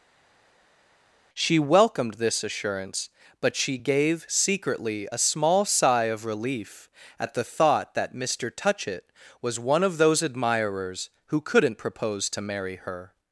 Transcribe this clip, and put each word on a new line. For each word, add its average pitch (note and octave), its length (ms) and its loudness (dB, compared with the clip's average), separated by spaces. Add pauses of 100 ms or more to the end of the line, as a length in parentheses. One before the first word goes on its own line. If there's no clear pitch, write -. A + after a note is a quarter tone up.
(1300)
She - 240 2
welcomed D3 580 4
this A2 280 0
assurance, G2 640 -6 (320)
but B2+ 160 0
she C3 220 -2
gave C#3+ 520 0
secretly A2+ 840 -2
a A#2+ 60 -6
small E3+ 480 2
sigh B2 400 2
of A2 200 -2
relief A2 640 -6 (300)
at A#2 140 -6
the A#2+ 100 -2
thought C3 500 2
that G2+ 200 -2
Mister B2+ 360 -6
Touchett - 640 -4 (300)
was A#2 180 -4
one C#3+ 240 2
of F3+ 140 0
those D#3+ 240 4
admirers A2 880 -2 (160)
who D3+ 160 -2
couldn't D3 360 2
propose G#2 520 -4
to - 100 -6
marry G2+ 360 -6
her. F#2 380 -12 (180)